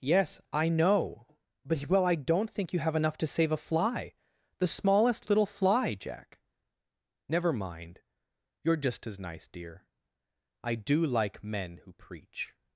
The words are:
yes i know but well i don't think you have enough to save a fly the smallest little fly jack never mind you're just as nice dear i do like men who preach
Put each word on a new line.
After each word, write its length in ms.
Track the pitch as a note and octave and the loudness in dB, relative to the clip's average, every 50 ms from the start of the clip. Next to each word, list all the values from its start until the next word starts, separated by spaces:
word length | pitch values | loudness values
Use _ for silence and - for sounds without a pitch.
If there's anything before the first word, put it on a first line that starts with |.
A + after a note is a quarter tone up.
yes 400 | C3 C3+ D#3+ G3 F#3 - - - _ _ | 2 4 4 4 2 0 -6 -14 _ _
i 160 | - D3+ D#3+ | -2 0 2
know 680 | E3 E3 D#3+ D#3+ F#3 G#3 F#3+ A#2+ E2 - - - _ _ _ _ _ _ _ _ | 2 4 4 4 4 4 2 2 -2 -6 -12 -18 _ _ _ _ _ _ _ _
but 240 | C3+ E3 C#3+ C#3 | -4 -4 -4 0
well 180 | C3 F3+ G3 F#3 | 2 2 4 4
i 100 | F3+ F3 | 2 0
don't 340 | D#3 C3 D#3+ E3 F#3 A3+ A3 | 0 2 2 2 2 2 -2
think 240 | _ - F#3+ - - | _ -4 -4 -2 -2
you 60 | E3+ | 0
have 160 | C#3+ D#3+ D3+ | 0 0 0
enough 220 | D#3+ D#3 D#3 D3+ | 2 0 0 0
to 100 | - E3 | -2 -4
save 240 | D3 - - E3 D3+ | -2 2 0 2 2
a 60 | D#3 | 0
fly 560 | D3+ - - E3 D#3+ F#3 A#3 B3+ D#3+ E2+ - _ _ _ _ _ _ _ _ _ | -4 -2 -2 0 2 2 0 -2 -4 -8 -8 _ _ _ _ _ _ _ _ _
the 100 | _ F#3 | _ -2
smallest 600 | E3+ - - - G3 G3 G3+ A3+ B3 A#3 - - | -2 -2 0 2 2 4 4 4 2 2 -2 0
little 200 | - G#3 G#3+ G#3 | 2 2 2 2
fly 480 | - - - F#3+ F#3 G#3 B3+ B3+ D#3 G#2+ | 0 0 0 2 2 4 2 2 -2 -4
jack 440 | G2 - - A#1+ - - _ - _ _ _ _ _ _ _ _ _ _ _ _ _ _ _ _ _ _ - | -4 -6 -10 -10 -10 -14 _ -20 _ _ _ _ _ _ _ _ _ _ _ _ _ _ _ _ _ _ -2
never 240 | D3+ F3 E3 F3 C#3+ | -2 0 2 0 0
mind 480 | A2 G2 F2+ E2+ E2 F2 F2 F2 - _ _ _ _ _ _ _ _ _ _ _ _ _ | 0 -4 -4 -6 -10 -12 -14 -16 -20 _ _ _ _ _ _ _ _ _ _ _ _ _
you're 140 | D#3 E3 | 0 0
just 300 | D#3 C3 B2+ - - - | 2 0 -2 -4 -4 -10
as 120 | A#2 G2+ F#2+ | -10 -10 -8
nice 280 | F#2+ F2 E2 E2 - | -8 -10 -10 -10 -14
dear 400 | - - F2 E2+ E2+ E2 E2+ _ _ _ _ _ _ _ _ _ _ _ _ _ _ _ _ - | -14 -12 -10 -10 -10 -12 -16 _ _ _ _ _ _ _ _ _ _ _ _ _ _ _ _ -6
i 120 | A#2+ A#2+ | -4 -4
do 280 | A2 G#2 - C#3+ D#3+ E3+ | -4 0 0 2 2 2
like 380 | D3 B2 A#2 G#2+ G2+ - - - | 2 2 0 0 0 -4 -8 -8
men 340 | G#2+ G#2+ G2+ F#2+ F2 E2+ | -6 -4 -4 -4 -6 -10
who 160 | E2+ - F#2 F2 | -14 -18 -20 -20
preach 600 | _ - - F2+ D#2 - _ _ - - - _ _ _ _ _ | _ -16 -14 -14 -14 -14 _ _ -12 -12 -12 _ _ _ _ _